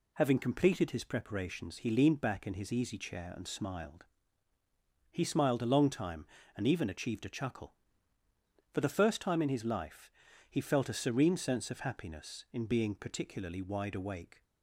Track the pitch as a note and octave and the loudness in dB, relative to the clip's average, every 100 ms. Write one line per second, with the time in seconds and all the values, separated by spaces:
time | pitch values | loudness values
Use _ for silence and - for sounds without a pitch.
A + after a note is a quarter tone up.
0 | _ - C#3+ C3 B2+ A#2+ F3+ F#3 D#3+ A#2+ | _ 0 4 4 2 4 4 4 0 0
1 | - A#2+ - G2+ F2+ - F2+ - A#2+ A2+ | -4 -6 -2 -4 -4 -6 -10 -6 0 6
2 | D3 C#3+ A#2 G2 G#2+ F#2+ G2 A#2+ A#2+ G#2 | 6 6 0 -2 -6 -6 -4 -2 -2 -6
3 | - F#2+ F2 F2+ F2 - G2+ F2+ D2+ D#2+ | -8 -8 -8 -10 -10 -6 -6 -6 -8 -14
4 | - _ _ _ _ _ _ _ _ _ | -20 _ _ _ _ _ _ _ _ _
5 | _ - E3+ E3 C3+ A#2+ A#2+ C#3 C#3+ - | _ -4 0 2 2 2 4 6 6 2
6 | F2+ D#2+ D2 - - - G#2+ E3+ A#2 F2+ | -6 -8 -12 -20 -16 -2 2 2 0 -2
7 | - A2+ A2+ - C3 - - _ _ _ | -4 -4 -8 -6 -8 -8 -16 _ _ _
8 | _ _ _ _ _ _ _ - - - | _ _ _ _ _ _ _ -2 0 4
9 | G#3+ - G3+ E3 D3 C3 A2+ G#2+ D#2 - | 4 4 0 2 2 0 0 -2 -4 -12
10 | - _ - - _ C#3+ - C#3+ B2+ G#2+ | -20 _ -20 -20 _ -4 2 2 2 -2
11 | C3 A#2 D#3+ F3+ - B2 - B2+ C3+ - | 0 4 4 4 0 -2 -2 -6 -6 -6
12 | F2+ D#2 - - - B2 A2 A#2+ A2 G2+ | -10 -12 -12 -16 -8 -6 0 2 2 -2
13 | - - - - F2+ F2+ F#2 G2+ G2+ G2+ | -8 -6 -6 -6 -6 -6 -4 -4 -2 -4
14 | F#2+ F#2 F2 - _ _ | -4 -6 -10 -20 _ _